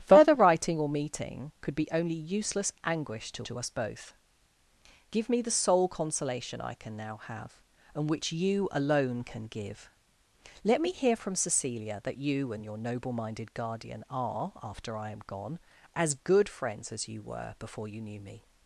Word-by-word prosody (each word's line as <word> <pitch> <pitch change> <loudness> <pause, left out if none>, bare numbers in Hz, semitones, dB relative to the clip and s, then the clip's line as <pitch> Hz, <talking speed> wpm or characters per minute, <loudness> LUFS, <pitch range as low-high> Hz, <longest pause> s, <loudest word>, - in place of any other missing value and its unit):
Further 310 +1 +12
writing 175 - +6
or 150 -1 +1
meeting 145 -2 -5
could 165 - -5
be 155 -1 0
only 165 0 +1
useless 200 +4 -1
anguish 145 -10 -3
to - - -8
to 120 +1 -7
us 125 - -3
both. - - -6 0.9
Give 225 +2 -1
me 240 0 +4
the 235 -1 -3
sole 185 -4 +6
consolation 150 -8 -3
I - - -7
can 110 -2 -12
now 110 0 -9
have, - - -12 0.4
and 150 +1 -1
which 160 0 0
you 190 +3 +1
alone 140 -4 +2
can 120 -2 -11
give 105 -1 -10 0.7
let 240 +8 +5
me 350 +2 +2
hear 250 -9 +3
from 200 -3 -6
Cecilia 120 - +2
that - - -5
you 140 -3 -1
and 105 +1 -9
your 105 0 -10
noble 120 +3 -4
minded 110 -1 -7
guardian 115 -2 -7
are, 130 +8 -3
after 110 +1 -9
I 105 0 -6
am 105 0 -12
gone, 100 +12 -8 0.4
as 165 -3 +3
good 185 +9 +5
friends 105 - -6
as 110 -1 -4
you 110 -1 -11
were - - -9
before 110 - -10
you 105 +1 -11
knew 105 -2 -11
me. 100 +2 -17
135 Hz, 175 wpm, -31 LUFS, 110-170 Hz, 0.9 s, Further